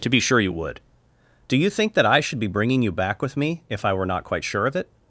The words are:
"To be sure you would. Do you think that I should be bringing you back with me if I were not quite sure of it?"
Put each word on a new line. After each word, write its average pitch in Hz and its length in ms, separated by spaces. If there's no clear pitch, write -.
"To - 80
be 123 100
sure 123 200
you 98 120
would. 78 300
Do 131 100
you 175 120
think 214 240
that 143 120
I 120 140
should 143 200
be 107 80
bringing 110 340
you 110 100
back 92 300
with 135 160
me 156 320
if 107 160
I 101 80
were 95 120
not 92 180
quite 87 200
sure 104 240
of 143 80
it?" 185 160